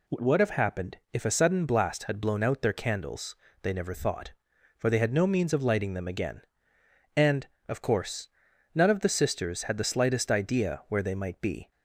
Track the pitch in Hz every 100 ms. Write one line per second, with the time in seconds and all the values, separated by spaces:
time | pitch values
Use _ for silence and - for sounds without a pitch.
0 | _ 143 120 175 202 - 104 - 92 -
1 | _ 127 113 - 131 185 156 117 90 -
2 | - 104 107 104 110 139 113 - 120 101
3 | 71 - - - _ _ 98 92 87 90
4 | 107 85 - - _ _ _ _ 117 110
5 | 113 139 190 190 170 147 127 110 101 92
6 | 90 92 80 55 _ _ _ _ _ _
7 | _ - 151 143 - _ - - - 104
8 | - - - _ _ _ _ 160 185 208
9 | 196 - 147 - 87 87 - 107 104 123
10 | 127 123 - 104 101 127 95 73 - 104
11 | 95 95 95 87 107 67 - _